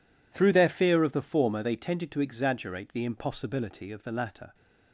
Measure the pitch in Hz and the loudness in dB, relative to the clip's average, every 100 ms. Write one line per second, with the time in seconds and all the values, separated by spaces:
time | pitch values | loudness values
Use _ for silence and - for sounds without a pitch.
0 | _ _ _ - 196 185 170 - 180 170 | _ _ _ 2 6 6 4 4 2 4
1 | 156 143 - 160 120 107 113 113 - 175 | 2 -2 -2 2 2 0 -2 -4 -4 -6
2 | 165 143 139 110 135 120 98 90 104 120 | -4 -4 -4 -2 -2 -2 -6 -10 -8 -6
3 | 120 110 139 - 107 135 107 - 95 107 | -4 -4 -8 -6 -6 -6 -6 -8 -12 -12
4 | - 117 117 - - _ _ _ _ | -8 -6 -6 -10 -20 _ _ _ _